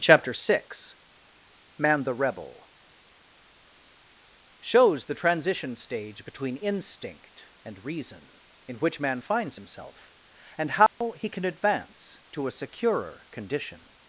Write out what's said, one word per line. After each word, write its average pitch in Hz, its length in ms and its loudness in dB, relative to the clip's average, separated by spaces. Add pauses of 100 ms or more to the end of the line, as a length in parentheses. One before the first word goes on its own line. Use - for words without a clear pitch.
CHAPTER 143 320 8
six - 600 -2 (800)
MAN 147 280 4
THE 127 100 -2
REBEL 92 520 -4 (1900)
(Shows 214 460 4
the 151 80 -4
transition 165 640 0
stage 107 500 -6
between 131 320 -6
instinct 160 960 -6 (160)
and 95 180 -14
reason, 123 460 -8 (360)
in 123 120 -10
which 156 240 0
man 131 200 -2
finds 202 380 -2
himself, - 580 -12 (440)
and 156 140 -2
how 220 420 4
he - 160 -6
can 185 160 -6
advance - 760 -2 (140)
to 143 120 -4
a 127 60 -2
securer 131 800 -4
condition.) 98 640 -8 (140)